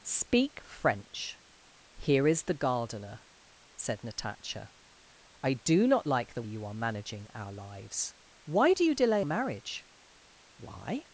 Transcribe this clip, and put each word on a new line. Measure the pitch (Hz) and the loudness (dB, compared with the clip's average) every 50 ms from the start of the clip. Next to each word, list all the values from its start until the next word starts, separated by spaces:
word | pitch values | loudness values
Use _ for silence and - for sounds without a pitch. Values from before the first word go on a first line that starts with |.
| _ | _
"Speak | - - - - - - 240 269 294 - - - | -6 -4 -4 0 4 4 4 4 2 -2 -14 -18
French; | - - - - 147 107 101 98 - - - - - - - - - - - - - - - - - - | -18 -12 0 2 2 2 2 -6 -12 -10 -10 -10 -10 -10 -14 -20 -20 -20 -20 -20 -20 -20 -20 -20 -20 -16
here | - - - 139 135 139 | -6 2 4 4 6 6
is | 151 165 160 - | 4 4 2 0
the | - 170 | -4 -2
gardener," | 139 - 131 123 123 117 113 117 104 101 101 107 - - - - - - - - - - - - | 0 0 0 2 0 -2 -4 -6 -10 -10 -12 -14 -16 -18 -20 -20 -20 -20 -20 -20 -20 -20 -20 -16
said | - - - 110 - - | -8 -4 -4 -4 -4 -6
Natacha. | 117 107 - - 107 101 - - - - 104 104 - - - - - - - - - - - - - - - | -10 -8 -6 -6 -6 -8 -8 -10 -10 -10 -10 -10 -12 -18 -20 -20 -20 -20 -20 -20 -20 -20 -20 -20 -20 -14 -2
"I | - 135 135 | 0 0 0
do | 117 - - 160 185 226 | 0 2 4 6 6 6
not | 262 277 226 - | 6 4 4 4
like | 151 135 123 110 - - | 2 0 0 0 -2 -6
the | 127 | -8
you | 117 107 107 110 107 | -6 -6 -6 -6 -8
are | 104 104 | -8 -6
managing | 110 117 113 110 104 104 - 113 101 104 104 - | -4 -4 -2 -4 -4 -8 -8 -12 -12 -12 -14 -12
our | 110 104 98 | -12 -12 -10
lives. | 101 101 98 101 101 98 104 104 - - - - - - - - - - - | -10 -12 -12 -14 -14 -14 -14 -10 -6 -6 -6 -6 -8 -16 -20 -20 -20 -18 -10
Why | - 151 196 254 330 381 | 0 2 4 6 6 6
do | - 349 | 6 4
you | 320 294 | 2 4
delay | 254 254 233 220 208 175 | 4 4 4 4 2 0
marriage? | 143 156 202 262 240 117 101 - - - - - - - - - - - - - - - - - - - | 0 -2 -2 -2 -4 -6 -6 -8 -10 -12 -12 -14 -16 -20 -20 -20 -20 -20 -20 -20 -20 -20 -20 -20 -20 -20
Why?" | - 120 - 101 98 101 - 196 285 - - | -16 -16 -14 -14 -12 -6 -6 -6 -6 -6 -10